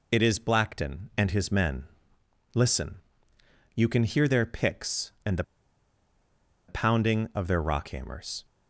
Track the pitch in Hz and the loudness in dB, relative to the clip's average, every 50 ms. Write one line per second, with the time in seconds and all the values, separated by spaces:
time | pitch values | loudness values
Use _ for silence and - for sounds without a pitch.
0 | _ _ 117 113 113 117 104 110 - 113 113 110 110 - - - - 71 71 82 | _ _ 2 4 4 4 2 0 0 0 2 2 2 0 -4 -6 -6 -6 -6 -10
1 | 98 - - - 104 92 87 104 92 - 101 98 92 78 67 65 65 - - _ | -12 -6 -2 0 0 2 2 0 0 2 2 2 2 2 -2 -6 -10 -14 -20 _
2 | _ _ _ _ _ _ _ _ _ _ _ 117 123 120 - - 73 - - - | _ _ _ _ _ _ _ _ _ _ _ 2 2 2 2 -2 -4 -6 -10 -16
3 | _ _ _ _ _ _ _ _ _ _ _ _ _ _ _ - 113 113 - 123 | _ _ _ _ _ _ _ _ _ _ _ _ _ _ _ 0 2 4 4 2
4 | 117 110 - 143 151 139 131 123 113 117 - - - 104 - - - - - - | 2 2 2 2 2 4 4 2 2 0 -2 -2 -2 -2 -2 -4 -10 -8 -8 -8
5 | - - _ _ _ 107 92 85 87 _ _ _ _ _ _ _ _ _ _ _ | -10 -12 _ _ _ -2 -2 -2 -4 _ _ _ _ _ _ _ _ _ _ _
6 | _ _ _ _ _ _ _ _ _ _ _ _ _ - - - - 113 113 113 | _ _ _ _ _ _ _ _ _ _ _ _ _ -12 -8 -2 0 2 2 4
7 | 107 113 110 110 113 - _ 107 104 101 92 85 76 78 73 73 - - - 67 | 2 2 0 0 -2 -4 _ -6 -2 0 0 0 0 0 -2 -4 -4 -8 -12 -12
8 | 65 - 65 - - - - - - _ _ _ _ | -10 -12 -14 -14 -12 -12 -14 -14 -14 _ _ _ _